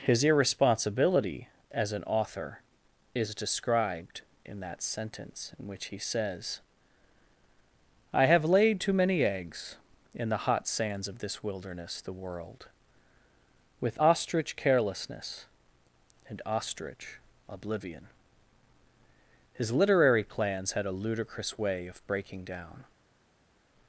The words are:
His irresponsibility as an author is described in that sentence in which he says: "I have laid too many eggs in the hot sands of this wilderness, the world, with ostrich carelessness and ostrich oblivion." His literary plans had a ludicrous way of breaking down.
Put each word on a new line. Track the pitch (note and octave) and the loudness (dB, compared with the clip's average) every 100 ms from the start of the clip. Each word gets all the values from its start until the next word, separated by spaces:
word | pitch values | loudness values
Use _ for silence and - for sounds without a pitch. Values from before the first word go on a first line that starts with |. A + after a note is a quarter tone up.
His | - A#2+ | 4 4
irresponsibility | D3 D3+ B2+ - C3+ A2 G#2+ G#2 D#3 F3 G2+ B1+ - _ _ | 6 6 4 4 4 4 0 2 4 4 0 -6 -12 _ _
as | C3 G#2 | -2 -2
an | G#2 - | -2 0
author | A2 G#2+ G2 D2 - _ _ _ _ _ | 0 0 -6 -8 -10 _ _ _ _ _
is | B2 G#2+ | -4 -4
described | - G2+ - - A#2 G#2+ E2+ F2 - _ _ | -4 -4 -4 2 2 2 -4 -10 -18 _ _
in | - G2+ | -14 -8
that | F#2 - | -8 -6
sentence | - - A2 - A2 - - - | -6 -6 -6 -8 -12 -12 -14 -12
in | G2+ | -10
which | G2 | -10
he | - G2 | -10 -8
says: | - A#2 G#2+ F2+ - - _ _ _ _ _ _ _ _ _ _ _ _ _ _ _ | -4 -2 -2 -4 -8 -12 _ _ _ _ _ _ _ _ _ _ _ _ _ _ _
"I | - | 4
have | C3+ E3+ | 6 6
laid | D#3 F#3+ A3 G3 | 6 6 6 2
too | - | 0
many | F#3+ F#3 F3+ | 2 4 4
eggs | A2+ F#2+ F2 - - - _ _ _ | 2 0 -8 -12 -14 -18 _ _ _
in | - A2+ | -6 -2
the | G#2+ - | 0 0
hot | A2+ - | 0 -2
sands | - G#2+ G2+ G2 | -2 -2 -2 -8
of | F#2 | -8
this | G2+ - | -8 -6
wilderness, | G#2+ F#2+ F#2 F2 E2+ - | -6 -6 -8 -10 -10 -10
the | - | -10
world, | F#2 F#2 F2 E2 A#2+ - _ _ _ _ _ _ _ _ _ _ _ | -8 -8 -8 -10 -14 -20 _ _ _ _ _ _ _ _ _ _ _
with | B2 - | -4 4
ostrich | D#3 E3 - E3 D3 | 4 4 2 -2 -2
carelessness | - C#3+ B2+ G#2 F#2+ - - - - - _ _ _ _ _ _ _ - | -2 4 4 2 -4 -10 -10 -12 -14 -18 _ _ _ _ _ _ _ -14
and | G#2+ | -10
ostrich | - A2 - - D2+ - - - _ _ - | -2 -2 -2 -8 -10 -10 -16 -16 _ _ -16
oblivion." | F#2+ G#2 G#2+ G2 D#2+ - _ _ _ _ _ _ _ _ _ _ _ _ _ _ | -10 -4 -4 -4 -12 -16 _ _ _ _ _ _ _ _ _ _ _ _ _ _
His | - G#2+ | -6 -2
literary | B2+ G3+ F#3+ C#3+ A#2 | 2 6 8 8 6
plans | G2+ - G#2 F#2+ F#2+ | 2 -2 0 0 -2
had | G#2+ | -2
a | G2 | -2
ludicrous | F#2+ G#2+ A2+ A2 - G2+ - | -2 -2 -2 -4 -6 -8 -2
way | G#2 F#2 F2+ | -2 -2 -6
of | - - | -12 -4
breaking | G2+ - F#2+ | -4 -4 -10
down. | F2+ F2+ E2+ - - _ _ _ _ _ _ _ _ _ | -8 -10 -10 -16 -20 _ _ _ _ _ _ _ _ _